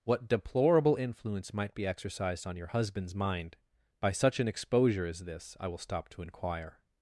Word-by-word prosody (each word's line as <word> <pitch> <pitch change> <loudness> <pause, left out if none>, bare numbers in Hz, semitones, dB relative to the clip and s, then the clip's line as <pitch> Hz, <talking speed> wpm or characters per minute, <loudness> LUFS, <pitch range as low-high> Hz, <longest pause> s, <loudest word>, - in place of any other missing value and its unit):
What 120 0 +1
deplorable 150 - +5
influence 115 -5 -5
might 105 -1 -3
be 105 - -4
exercised 95 -1 -4
on 90 -1 -6
your 85 -1 -10
husband's 100 -2 -3
mind, 90 -4 -3 0.4
by 100 - +2
such 130 +7 +3
an 120 - +3
exposure 115 -4 +3
as 85 +2 -7
this, 85 -1 -11
I 95 - -4
will 85 -1 -7
stop - - -6
to - - -13
inquire. 85 -2 -7
100 Hz, 180 wpm, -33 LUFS, 90-120 Hz, 0.4 s, deplorable